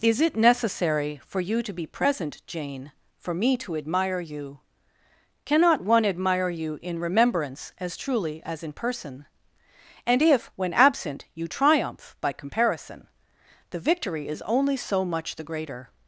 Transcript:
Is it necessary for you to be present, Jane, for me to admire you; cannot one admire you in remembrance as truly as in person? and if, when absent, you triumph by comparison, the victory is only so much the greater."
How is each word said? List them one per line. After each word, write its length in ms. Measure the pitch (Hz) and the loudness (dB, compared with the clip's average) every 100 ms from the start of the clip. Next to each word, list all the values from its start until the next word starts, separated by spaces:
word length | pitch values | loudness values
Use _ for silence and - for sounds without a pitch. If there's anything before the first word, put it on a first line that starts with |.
Is 180 | 226 220 | 4 4
it 160 | 320 | 2
necessary 840 | - 233 240 208 - 165 151 147 147 _ | 6 4 4 -2 0 0 2 -2 -6 _
for 120 | 190 | -4
you 200 | 175 226 | 0 -2
to 100 | 233 | -2
be 140 | 175 | -6
present, 560 | 160 - 269 277 156 - - | -8 0 0 0 -6 -8 -10
Jane, 440 | 165 143 135 143 _ _ _ | -8 -6 -8 -12 _ _ _
for 160 | - | -6
me 200 | 170 240 247 | 0 0 0
to 200 | - 156 | -2 -6
admire 420 | 143 185 190 185 | -2 -2 0 -4
you; 400 | 165 151 139 139 _ _ _ _ _ _ _ _ | -6 -8 -10 -12 _ _ _ _ _ _ _ _
cannot 360 | - 302 349 311 | 0 4 6 4
one 220 | 190 226 214 | 4 4 4
admire 420 | 175 185 185 185 | 0 0 0 0
you 300 | 170 156 - | -2 -4 -4
in 160 | - 170 | -6 -4
remembrance 760 | 170 196 240 190 143 131 - _ | 0 4 4 2 -4 -8 -16 _
as 180 | 180 | -8
truly 460 | - - 247 165 156 | -6 -2 -2 -2 -6
as 200 | 165 165 | -8 -8
in 100 | 160 | -8
person? 540 | - 240 240 147 131 147 _ _ _ _ _ - - | -4 -6 -6 -10 -12 -16 _ _ _ _ _ -20 -8
and 200 | - 254 | 0 4
if, 260 | 320 254 - | 6 4 2
when 180 | - 180 | -4 -2
absent, 540 | - 269 - 165 139 - | 6 6 4 -8 -8 -12
you 120 | - | -8
triumph 720 | 165 - 277 302 143 - - - | -8 2 4 4 2 -6 -20 -4
by 100 | 143 | -4
comparison, 760 | - 139 - 233 160 - 78 - _ _ _ _ _ _ | -4 -6 0 0 0 -8 -16 -18 _ _ _ _ _ _
the 80 | 175 | -4
victory 480 | 202 349 202 160 147 | 0 0 0 -4 -4
is 120 | 151 | -6
only 340 | - 247 277 269 | 0 0 2 -2
so 260 | - 190 | 0 0
much 320 | 185 165 - | 0 -2 -4
the 80 | - | -10
greater." 460 | 156 160 151 123 127 _ | -6 -6 -6 -8 -12 _